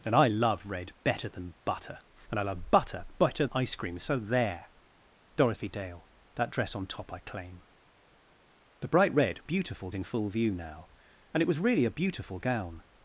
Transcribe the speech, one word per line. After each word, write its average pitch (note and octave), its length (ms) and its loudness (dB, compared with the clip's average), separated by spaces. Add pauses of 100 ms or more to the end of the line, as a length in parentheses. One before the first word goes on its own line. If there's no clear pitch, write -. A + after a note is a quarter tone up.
"And A2 120 2
I C#3 120 8
love A2 380 2
red F2+ 280 -6 (100)
better - 260 0
than F2+ 240 -10 (100)
butter, - 360 -4 (300)
and A2 100 -2
I G2+ 40 0
love F#2+ 280 -2
butter - 340 4 (140)
better D3+ 320 4
ice C3 240 -2
cream F2+ 240 -6
so C#3+ 180 -2
there! A2 500 0 (680)
Dorothy A#2 320 2
Dale, F#2 400 -8 (280)
that A#2+ 160 -2
dress - 240 -2
on G2 120 -4
top - 240 -10
I F2+ 80 -8
claim." F2+ 440 -12 (1160)
The - 80 -6
"bright F#3 260 4
red" B2 280 2
beautiful D3 520 -4
in F#2+ 100 -4
full G#2+ 260 -2
view A2 240 2
now, D#2+ 340 -8 (460)
and E3 80 2
it E3+ 60 4
was D#3+ 140 0
really G#3 240 4
a A2+ 60 2
beautiful C#3 480 -4
gown. F#2 440 -4 (240)